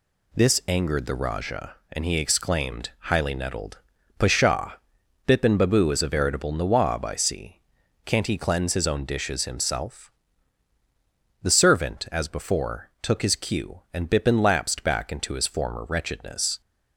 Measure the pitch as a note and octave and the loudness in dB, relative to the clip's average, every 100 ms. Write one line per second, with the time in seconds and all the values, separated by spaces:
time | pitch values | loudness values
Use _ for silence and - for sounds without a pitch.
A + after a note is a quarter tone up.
0 | _ _ _ - B2 - - F2+ E2+ D2 | _ _ _ 2 4 4 0 0 0 -2
1 | B1 B1+ B1+ G#1+ - G#1+ - - _ - | -4 -4 -4 -4 -6 -10 -12 -18 _ -6
2 | E2 E2 D2 - - E2 C2+ A#1 - _ | 0 0 0 -2 0 0 -2 -6 -12 _
3 | - E2+ C#2 C2+ C2 A#1+ G1+ - _ _ | 0 0 0 -4 -6 -8 -10 -16 _ _
4 | _ _ G#2 - A#2 - - - _ _ | _ _ 2 6 4 4 -4 -14 _ _
5 | _ _ - B2+ A#2+ G2+ F#2 A2 E2 C#2+ | _ _ 2 4 4 4 4 4 4 2
6 | D2+ D2+ C#2+ C2+ D2+ D#2 F2+ A#2+ D#2+ A#1 | 0 0 0 -2 -4 -2 2 2 2 -2
7 | G#1+ G#1 - - - _ _ _ _ _ | -6 -4 -4 -4 -16 _ _ _ _ _
8 | - A2+ G2+ G2+ - F2 F2 F#2+ E2 C#2+ | -2 0 0 -2 0 0 0 0 0 -2
9 | C2+ C#2 - C2 - A#1+ - B1 F2 - | -4 -6 -4 -6 -6 -4 -4 -4 -6 -12
10 | - _ _ _ _ _ _ _ _ _ | -20 _ _ _ _ _ _ _ _ _
11 | _ _ _ _ F#2 - F3+ A#2 C#2 A1 | _ _ _ _ 2 6 6 6 0 -6
12 | - E2 D2+ D2+ - F2 A#1+ A#1 - _ | -6 -4 -4 -6 -2 0 0 -6 -14 _
13 | - A2+ G#2 - - F2+ G#1 - _ F2 | -2 0 0 -2 -2 -4 -4 -14 _ -6
14 | E2 A2 A#2+ A#2 G#2 E2+ - - D#2+ A#1 | 0 2 4 4 4 4 0 -4 -2 -2
15 | - D2+ - C2+ - - C2 A#1 A1 E2 | -4 -8 -6 -4 -4 -2 -4 -6 -4 -4
16 | - C2+ G1+ - - - _ _ _ | -4 -10 -10 -6 -4 -6 _ _ _